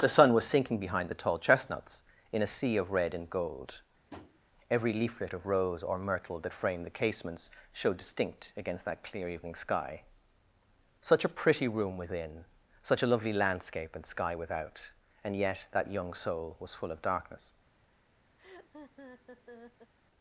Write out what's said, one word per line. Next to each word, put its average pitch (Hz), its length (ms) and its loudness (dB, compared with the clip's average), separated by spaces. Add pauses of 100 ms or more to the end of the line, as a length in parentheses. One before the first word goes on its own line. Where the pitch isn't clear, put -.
The 135 80 6
sun 135 240 10
was 113 120 6
sinking 127 340 2
behind 92 300 -2
the - 120 -8
tall 85 160 0
chestnuts, - 640 2 (300)
in 110 100 0
a 101 60 2
sea 120 280 0
of 92 140 2
red 90 240 2
and 85 160 -8
gold. 76 520 -4 (880)
Every 117 220 2
leaflet 110 400 -2
of 90 140 -8
rose 92 360 2
or 92 160 -2
myrtle 92 420 -2
that 92 120 -6
framed 90 320 -2
the - 140 -12
casements 98 500 -4 (240)
showed 101 240 0
distinct - 640 -4
against 92 260 -6
that 82 180 -6
clear 92 280 -8
evening 85 240 -8
sky. 80 480 -4 (1000)
Such - 240 6
a 170 60 2
pretty 147 380 4
room 104 280 0
within, 82 480 -6 (380)
such - 200 2
a 135 40 4
lovely 113 260 4
landscape 92 640 0
and 80 80 -10
sky 85 320 -4
without; 82 560 -8 (320)
and 101 140 -2
yet 95 340 -2
that 98 180 0
young 90 220 -4
soul 82 460 -6
was - 160 -12
full - 160 -8
of 80 100 -8
darkness. - 540 -4 (2750)